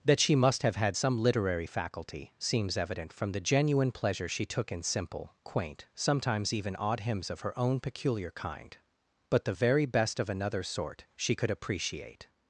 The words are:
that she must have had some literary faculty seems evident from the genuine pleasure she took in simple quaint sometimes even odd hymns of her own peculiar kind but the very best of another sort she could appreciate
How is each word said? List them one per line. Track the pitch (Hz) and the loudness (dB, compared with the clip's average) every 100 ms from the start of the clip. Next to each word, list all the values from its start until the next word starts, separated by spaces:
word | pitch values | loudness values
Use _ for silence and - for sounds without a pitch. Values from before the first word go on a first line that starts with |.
that | 147 143 | 6 4
she | - | 6
must | 143 131 - | 8 6 6
have | 120 | 2
had | 101 104 | 4 2
some | 95 135 120 | 2 0 4
literary | 120 120 95 85 82 | 4 4 2 0 -2
faculty | - 85 - 82 76 69 _ | -4 -6 -8 -10 -10 -12 _
seems | - 123 98 101 | -2 0 0 -2
evident | 87 90 82 | -2 -6 -8
from | - 104 | -6 -4
the | 98 | -2
genuine | 90 139 151 139 131 | 2 2 4 4 2
pleasure | - 104 92 87 | 0 -2 -2 -4
she | - | -4
took | 104 - 113 | -2 -4 -4
in | 90 | -6
simple | - 110 90 80 82 _ | -4 -4 -4 -8 -12 _
quaint | - 127 80 71 - | -6 -4 -4 -12 -20
sometimes | - - 143 131 107 104 | -4 0 0 2 0 0
even | 113 98 95 | -2 -4 -4
odd | 104 117 | -2 -2
hymns | 110 101 - | -2 -4 -4
of | 87 | -6
her | 101 - | -6 -2
own | 123 131 | 0 0
peculiar | 131 - 143 110 87 | -4 -4 -2 -2 -4
kind | - 87 73 - - _ _ _ _ _ | -6 -8 -8 -14 -20 _ _ _ _ _
but | 127 | 0
the | - | 0
very | 92 120 143 143 | 0 2 2 2
best | 113 110 - | 2 2 0
of | 104 | -2
another | 95 101 101 | -2 -2 -4
sort | 90 - 76 - - - | -4 -4 -6 -8 -20 -6
she | - | -2
could | 120 110 | 0 0
appreciate | 101 - 92 - 78 58 - - _ | -2 -4 -4 -4 -8 -12 -16 -20 _